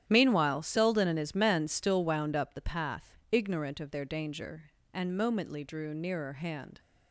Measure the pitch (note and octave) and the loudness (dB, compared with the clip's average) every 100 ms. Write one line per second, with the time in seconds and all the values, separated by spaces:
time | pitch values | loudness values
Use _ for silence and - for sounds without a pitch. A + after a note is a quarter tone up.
0 | _ A3 C4+ G3 D3 C#3 D#3 A3+ A3+ G#3+ | _ 6 6 6 4 2 -2 2 4 4
1 | F3+ D#3+ D3+ F#3+ G#3+ E3+ D#3 - G3 F#3+ | 2 0 -2 2 2 2 0 -2 0 2
2 | E3 D#3 D3+ D3 C#3 - - E3 D3+ A#2 | 2 0 0 -2 -4 -6 -4 -4 -4 -6
3 | - - _ A#3+ G3+ E3+ C#3+ C#3+ C#3+ C#3+ | -12 -20 _ 0 0 -2 -4 -6 -6 -6
4 | C#3 D#3 D3+ D3+ - D#3 D#3 _ _ F#3 | -4 -4 -6 -6 -10 -12 -18 _ _ -6
5 | F3+ F#3 A#3 A3 - D3 C#3 D#3 D#3 D3+ | -4 0 0 0 -4 -8 -8 -8 -6 -4
6 | F3+ F3 C#3 C3+ E3+ D3+ - - _ _ | -4 -4 -6 -6 -6 -6 -10 -18 _ _
7 | _ | _